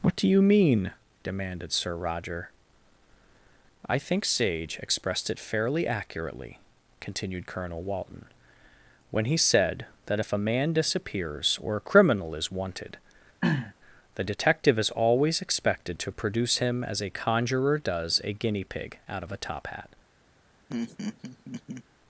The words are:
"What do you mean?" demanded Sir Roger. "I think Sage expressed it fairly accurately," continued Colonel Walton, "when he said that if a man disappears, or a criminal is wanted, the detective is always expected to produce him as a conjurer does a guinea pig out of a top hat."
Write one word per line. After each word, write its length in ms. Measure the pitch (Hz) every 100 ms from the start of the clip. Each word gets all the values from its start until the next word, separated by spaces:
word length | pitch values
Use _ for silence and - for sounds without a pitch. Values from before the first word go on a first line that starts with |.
"What 140 | 180
do 120 | - 190
you 140 | 196
mean?" 520 | 196 208 175 110 90 - _ _
demanded 500 | 92 95 95 90 90
Sir 240 | - 90
Roger. 540 | 85 85 85 87 85 - _ _ _ _ _ _ _ _ - - - _ _ -
"I 120 | 135
think 260 | - 185
Sage 540 | - - 107 82 82 -
expressed 500 | - - 95 90 -
it 80 | -
fairly 480 | - 107 113 156
accurately," 760 | - 113 - - 80 60 62 - - _ _ _
continued 460 | - 95 98 92
Colonel 380 | - - 90 85
Walton, 420 | 92 95 - - - - - - - - - _ _
"when 140 | 110
he 120 | 110 160
said 480 | - 110 87 85 - - -
that 120 | 107
if 140 | 104
a 140 | 104 104
man 260 | 120 151
disappears, 840 | 160 156 - - 101 82 76 - -
or 140 | -
a 120 | 104 -
criminal 460 | 202 185 107 80
is 180 | 78 -
wanted, 460 | 92 95 - - - _ - - _ 175 143 107 - - - _ -
the 100 | 101
detective 520 | 101 156 165 147 110
is 120 | 107
always 500 | - 113 123 151 160
expected 580 | - - 110 95 - 87
to 120 | -
produce 460 | - 107 110 120 -
him 260 | 123 123
as 180 | 127 101
a 120 | 101
conjurer 680 | - - 113 120 131 135 151
does 420 | 123 85 82 -
a 100 | -
guinea 300 | 104 113 104
pig 340 | 95 - - - -
out 140 | 98
of 80 | 90
a 80 | 98
top 300 | - 78 -
hat." 260 | - - - _ _ _ _ _ _ _ 117 117 - 107 - 123 127 - 120 - 127 _ _